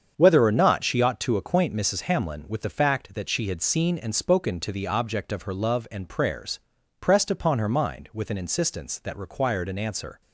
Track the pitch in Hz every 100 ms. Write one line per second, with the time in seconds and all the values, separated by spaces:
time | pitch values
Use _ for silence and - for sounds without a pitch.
0 | _ - 175 160 113 110 180 85 - 120
1 | 123 120 - 104 - 180 175 107 101 92
2 | - 175 85 76 76 107 98 - 147 135
3 | - 101 98 - 101 87 - 165 170 175
4 | 113 104 - 185 120 90 - 98 95 104
5 | 117 107 - 98 - 95 110 120 113 101
6 | 90 - 127 62 - - _ _ _ _
7 | - 202 - 190 165 127 107 135 110 62
8 | 73 104 104 101 87 - 165 90 78 -
9 | - - 92 - 131 101 90 95 110 98
10 | 71 - _